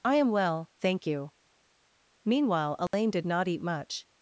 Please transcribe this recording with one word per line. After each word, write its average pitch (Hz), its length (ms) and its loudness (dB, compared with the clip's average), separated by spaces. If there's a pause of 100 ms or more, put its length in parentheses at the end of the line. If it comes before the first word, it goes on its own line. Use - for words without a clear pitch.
I 262 120 2
am 277 160 4
well, 170 480 0
thank 185 300 0
you." 147 240 -4 (920)
Meanwhile, 208 540 2
Elaine 208 320 0
did 175 160 -2
not 175 220 0
eat 175 160 -2
much. 165 420 -6 (160)